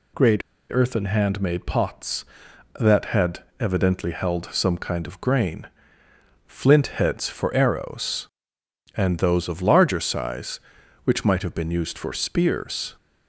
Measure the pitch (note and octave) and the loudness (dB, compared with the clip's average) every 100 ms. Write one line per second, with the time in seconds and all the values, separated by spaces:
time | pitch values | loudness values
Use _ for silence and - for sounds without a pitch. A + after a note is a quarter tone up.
0 | _ - B2 G#2+ - _ _ B2+ B2 A2 | _ 2 4 4 -2 _ _ 0 0 0
1 | F#2+ G#2+ G2+ F#2+ F#2+ F2 - - G2 - | 0 0 0 0 -2 -2 -2 -2 -2 -6
2 | - - - - - - _ - A2 G#2 | -10 -10 -12 -20 -20 -20 _ 0 4 4
3 | - A2 F2 E2+ _ _ A2 F2+ F#2 F#2 | 2 0 0 -2 _ _ -2 2 2 2
4 | F2+ D#2+ F#2 F2 - - F#2+ F2 - F2 | -4 -4 -2 -2 -4 -2 -2 -2 -4 -4
5 | E2+ - B2 C3 F2+ E2 - _ _ _ | -6 -6 0 0 0 -4 -16 _ _ _
6 | _ _ _ _ _ - B2+ D3 C3+ - | _ _ _ _ _ 0 6 6 4 0
7 | E2+ - - - - C3 C3 E2 - - | 0 0 -8 -4 -2 0 0 0 -6 -8
8 | - - - _ _ _ _ _ _ - | -8 -8 -10 _ _ _ _ _ _ -2
9 | F#2+ F2 F2+ F2+ F2 E2+ F#2 D#3+ E3+ E2+ | 0 2 2 2 -2 -2 4 4 4 0
10 | - E2+ A#1+ B1 - - _ - _ _ | -4 -4 -6 -8 -10 -14 _ -20 _ _
11 | - A#2+ G#2+ F2+ F2+ E2+ D#2+ E2+ E2 - | -2 0 2 0 -2 -4 -2 -2 -4 -6
12 | D2 - - F3 F3 F2+ - - - - | -8 -6 -4 0 0 -2 -6 -10 -10 -14
13 | _ _ | _ _